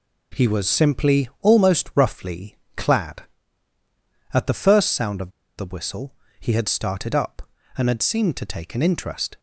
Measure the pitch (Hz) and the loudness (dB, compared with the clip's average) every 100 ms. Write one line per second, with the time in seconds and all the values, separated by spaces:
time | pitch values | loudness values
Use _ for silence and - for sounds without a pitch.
0 | _ _ _ - 120 104 98 - 151 139 | _ _ _ 0 0 2 -2 2 2 2
1 | 143 139 127 _ 208 226 190 180 - - | 2 2 0 _ 4 6 6 2 0 2
2 | 127 - 92 87 101 _ _ - - 127 | 2 0 -8 -8 -10 _ _ -4 0 0
3 | 80 - - _ _ _ _ _ _ _ | 0 -14 -20 _ _ _ _ _ _ _
4 | _ _ _ 131 - 120 190 208 - - | _ _ _ -2 -2 0 4 4 4 -2
5 | 110 98 92 _ _ - 92 90 - 98 | -4 -4 -8 _ _ -12 -8 -8 -8 -10
6 | 135 _ _ _ - 113 107 - 104 95 | -12 _ _ _ 0 0 0 -4 -4 -4
7 | - 147 - - - _ _ - 123 120 | -2 -2 -2 -8 -14 _ _ -2 0 0
8 | - 220 208 - - 87 85 117 165 175 | -2 0 0 -2 -6 -6 -6 0 0 0
9 | - 76 - - | -4 -8 -10 -10